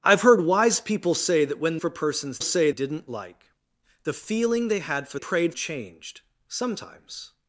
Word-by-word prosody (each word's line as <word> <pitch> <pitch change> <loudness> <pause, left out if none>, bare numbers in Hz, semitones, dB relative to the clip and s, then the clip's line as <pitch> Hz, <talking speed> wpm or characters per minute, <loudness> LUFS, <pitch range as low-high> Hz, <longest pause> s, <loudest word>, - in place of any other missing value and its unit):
I've 200 +1 +6
heard 240 -6 +8
wise 220 +7 +4
people 210 -6 -1
say 165 -2 +3
that 145 - -7
when 165 +1 -1
for 170 0 -2
persons 150 -4 -4
say 165 -2 +3
didn't 145 +1 -4
like, 100 -7 -13 0.5
the - - -3
feeling 235 +1 -1
they 215 -3 0
had 140 -3 -4
for 140 0 -9
prayed 170 +4 -1
changed, 115 - -9 0.3
sometimes. 240 - -8
165 Hz, 160 wpm, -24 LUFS, 145-210 Hz, 0.5 s, heard